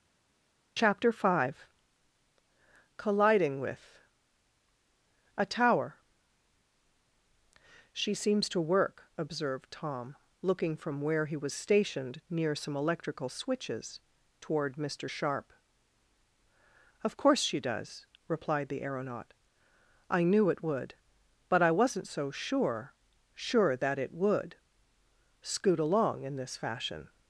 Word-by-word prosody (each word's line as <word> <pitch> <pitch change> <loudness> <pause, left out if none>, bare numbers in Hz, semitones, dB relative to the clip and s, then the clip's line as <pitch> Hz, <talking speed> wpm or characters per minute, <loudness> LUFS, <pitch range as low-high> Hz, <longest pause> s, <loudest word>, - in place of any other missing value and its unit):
Chapter 225 +2 +5
five 195 -5 +1 1.3
Colliding 205 -9 +4
With 125 - -8 1.4
A 205 - +2
Tower 240 +3 +3 2.0
"She 205 - -1
seems 210 +1 +2
to 185 - 0
work," 185 +4 +1
observed 150 -5 -5
Tom, 140 -3 -8 0.3
looking 180 -3 0
from 150 -3 -7
where 155 +1 +1
he 155 +1 -5
was 140 -2 -5
stationed 160 -10 +1
near 160 -3 0
some 145 0 -5
electrical 150 -3 -2
switches, 260 - -6 0.4
toward 145 -6 -2
Mister 145 -1 -5
Sharp. - - -3 1.5
"Of 220 - -2
course 285 -1 +6
she - - +1
does," 410 0 -6 0.2
replied 150 -3 -1
the 140 0 -6
aeronaut. 130 -4 -7 0.8
"I 180 -2 +3
knew 205 +4 +6
it - - -1
would, 150 -6 -4 0.5
but 180 -1 +5
I 165 -1 +7
wasn't 195 0 +2
so 145 -8 -4
sure 270 - -2 0.4
sure 195 - +3
that 140 +1 0
it 130 - -4
would 195 +4 0 0.8
scoot 180 -5 +1
along 195 +2 +2
in 135 +1 -7
this 130 -1 -7
fashion. - - -5
165 Hz, 110 wpm, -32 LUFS, 140-205 Hz, 2.0 s, I